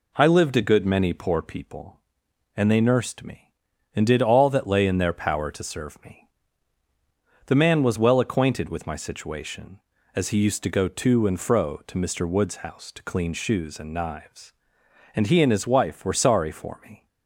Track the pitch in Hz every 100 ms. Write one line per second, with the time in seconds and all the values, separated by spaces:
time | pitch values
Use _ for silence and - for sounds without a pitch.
0 | _ - 151 175 160 127 101 107 95 95
1 | 90 85 - 82 - - 71 73 - _
2 | _ _ _ _ _ - 104 110 117 127
3 | - - - - _ _ _ _ _ -
4 | 107 123 117 123 139 135 98 98 98 92
5 | 87 - - 76 73 - - 82 76 -
6 | - - _ _ _ _ _ _ _ _
7 | _ _ _ _ - 139 165 160 127 110
8 | 113 127 120 - 131 120 73 80 - 76
9 | - - - 76 - - - 95 _ _
10 | _ - 92 104 104 - 98 98 92 -
11 | 127 120 104 92 - 117 78 71 - 95
12 | 87 - 85 92 101 - 82 - - -
13 | - 95 85 80 - 104 78 - 78 82
14 | 85 76 - - - _ _ _ _ _
15 | _ - 104 175 143 104 - 131 90 -
16 | 95 - 131 107 78 - - - - -
17 | _ _